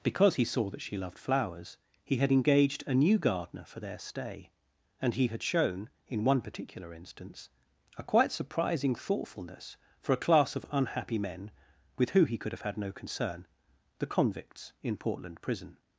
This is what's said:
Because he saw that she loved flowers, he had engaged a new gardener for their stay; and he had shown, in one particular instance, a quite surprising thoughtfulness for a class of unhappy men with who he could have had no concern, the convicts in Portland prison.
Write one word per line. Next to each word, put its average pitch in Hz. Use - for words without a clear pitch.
Because 185
he 123
saw 110
that -
she -
loved 95
flowers, 95
he 131
had 131
engaged 139
a 131
new 175
gardener 92
for -
their 101
stay; 95
and 123
he 123
had 110
shown, 107
in 110
one 131
particular -
instance, 87
a 139
quite 254
surprising 143
thoughtfulness -
for -
a -
class 156
of -
unhappy 120
men 95
with 127
who 185
he 113
could -
have -
had 101
no 98
concern, 90
the 143
convicts -
in 110
Portland 92
prison. 95